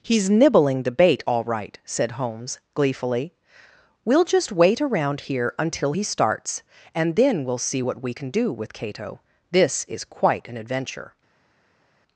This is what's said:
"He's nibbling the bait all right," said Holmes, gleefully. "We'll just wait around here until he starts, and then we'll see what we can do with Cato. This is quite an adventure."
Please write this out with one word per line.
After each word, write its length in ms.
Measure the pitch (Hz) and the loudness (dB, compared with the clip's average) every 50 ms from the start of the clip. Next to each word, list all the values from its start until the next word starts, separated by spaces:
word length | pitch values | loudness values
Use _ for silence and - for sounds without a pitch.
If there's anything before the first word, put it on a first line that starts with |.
| _ | _
"He's 280 | - 233 220 190 190 | 2 0 2 4 4
nibbling 500 | 208 214 262 302 233 185 147 143 131 131 | 6 6 6 8 6 6 4 4 0 0
the 160 | 127 127 123 | -2 -4 4
bait 260 | - 180 185 139 - - | 4 6 6 6 2 0
all 160 | 131 123 117 110 | -2 -2 -2 0
right," 340 | 117 113 110 101 - - - _ | -2 -4 -4 -6 -10 -16 -20 _
said 280 | - - - 131 117 120 | -10 -2 -2 -2 -2 -2
Holmes, 460 | 117 135 117 110 110 120 127 - - _ _ _ | -6 -6 -6 -6 -10 -12 -12 -14 -14 _ _ _
gleefully. 640 | 147 143 135 131 - - 123 123 120 139 175 _ _ _ _ _ - - _ _ _ _ _ _ _ _ | 0 0 0 0 -2 -4 -2 -2 -2 -4 -6 _ _ _ _ _ -20 -20 _ _ _ _ _ _ _ _
"We'll 200 | 214 254 320 359 | 2 2 2 4
just 280 | - - 381 - - | 4 2 0 0 0
wait 300 | 208 165 170 185 226 - | 2 4 4 4 4 0
around 400 | 294 277 233 170 143 143 143 139 | -2 -2 0 0 0 -2 -2 -6
here 320 | - - 139 127 120 117 - - | -6 -6 -4 -2 -2 -2 -2 -2
until 340 | 156 165 156 - 156 143 | -4 -4 -2 -2 -2 -2
he 120 | 151 185 208 | -2 -2 -4
starts, 580 | - - - 135 110 101 - _ - - - _ _ _ - - - _ | -6 0 0 0 0 0 -2 _ -10 -12 -12 _ _ _ -20 -20 -8 _
and 220 | 165 160 170 160 | -2 -2 0 2
then 280 | 190 254 285 247 160 131 | 4 2 2 2 0 -2
we'll 140 | 127 123 | -2 -4
see 240 | 127 - - - 131 | -4 -4 -4 -4 -2
what 200 | 123 123 - 120 | -2 -4 -4 -4
we 140 | 131 123 | -6 -8
can 180 | 120 - 143 131 | -6 -6 -10 -4
do 220 | 131 214 247 214 | -2 -2 -2 -2
with 220 | 131 107 107 - - | -4 -6 -8 -10 -8
Cato. 480 | - 120 107 101 - 107 98 - - _ _ _ _ _ _ | -10 -10 -10 -8 -10 -12 -12 -12 -14 _ _ _ _ _ _
This 340 | - 185 175 131 - - - | 4 4 4 4 2 -6 -8
is 180 | - - - - | -8 -10 -12 -12
quite 460 | _ - - - 175 120 90 _ - | _ -6 0 2 2 2 0 _ -12
an 80 | 120 | -12
adventure." 580 | 117 107 117 131 131 131 - - - - - _ _ _ _ _ _ _ _ _ _ _ _ _ _ _ _ _ _ _ _ _ | -12 -8 -6 -6 -4 -4 -6 -10 -14 -16 -18 _ _ _ _ _ _ _ _ _ _ _ _ _ _ _ _ _ _ _ _ _